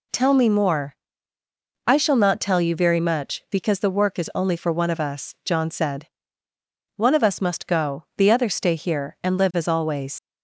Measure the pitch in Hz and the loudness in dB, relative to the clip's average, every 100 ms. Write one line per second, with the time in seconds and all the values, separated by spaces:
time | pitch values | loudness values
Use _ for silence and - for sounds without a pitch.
0 | _ - 262 269 233 208 202 151 139 _ | _ -2 2 4 4 4 2 0 -4 _
1 | _ _ _ _ _ _ _ _ - 294 | _ _ _ _ _ _ _ _ 0 2
2 | - 262 202 180 - 180 170 165 175 170 | 4 4 4 2 0 0 0 2 2 2
3 | 170 160 139 - _ 190 - 202 196 185 | 0 -2 -4 -12 _ -2 0 0 0 0
4 | 208 - 160 - 190 170 175 165 170 170 | -2 -2 -6 -2 -2 -2 -2 -2 -2 -2
5 | 147 143 - - - 165 160 - 156 139 | -4 -6 -14 -14 -4 -2 -2 -2 -4 -4
6 | - _ _ _ _ _ _ _ _ - | -12 _ _ _ _ _ _ _ _ -2
7 | 233 302 220 - 175 170 - 165 147 139 | 0 2 0 0 -4 -4 -2 -2 -2 -6
8 | _ - 196 240 233 - 180 165 180 156 | _ 0 2 4 0 -2 -2 -2 -2 -4
9 | 139 _ 180 185 190 175 165 165 156 147 | -4 _ -4 0 0 0 -2 -2 -2 -4
10 | 139 - _ _ | -6 -12 _ _